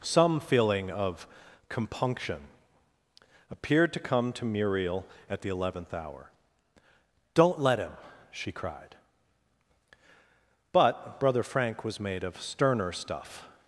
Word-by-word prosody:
Some 165 -2 +5
feeling 105 -9 +3
of 95 -3 -4 0.4
compunction 115 - -4 1.0
appeared 155 +2 +3
to 175 - -3
come 125 -6 0
to 120 0 -7
Muriel 95 -4 -1 0.2
at 100 0 -5
the 100 - -5
eleventh 90 -2 -4
hour. 80 -4 -10 1.0
"Don't 165 0 +6
let 130 -5 +4
him," - - -6 0.4
she - - -7
cried. - - -10 1.8
But - - +4
Brother 130 -4 +3
Frank 120 -4 -1
was 110 -2 -5
made 95 -3 -5
of 90 -2 -7
sterner 120 - +1
stuff. - - -9
110 Hz, 115 wpm, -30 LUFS, 95-130 Hz, 1.8 s, Don't